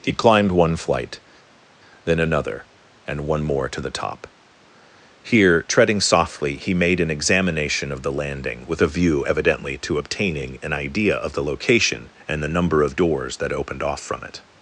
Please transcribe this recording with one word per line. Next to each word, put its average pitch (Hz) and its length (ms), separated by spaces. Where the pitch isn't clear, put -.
He - 120
climbed 104 380
one 82 260
flight, 65 420
then 85 140
another 73 480
and 73 160
one 76 220
more 69 240
to - 140
the 65 80
top. - 380
Here, 92 400
treading 110 380
softly, 80 560
he 92 180
made 87 260
an 80 100
examination 78 840
of 67 100
the 69 100
landing 67 540
with 82 160
a 82 60
view, 78 380
evidently, 73 540
to - 180
obtaining 73 680
an 76 120
idea 73 420
of 78 160
the 71 120
location 73 680
and 76 140
the 73 60
number 82 340
of 71 120
doors 69 440
that 69 140
opened 69 300
off 71 180
from - 220
it. - 200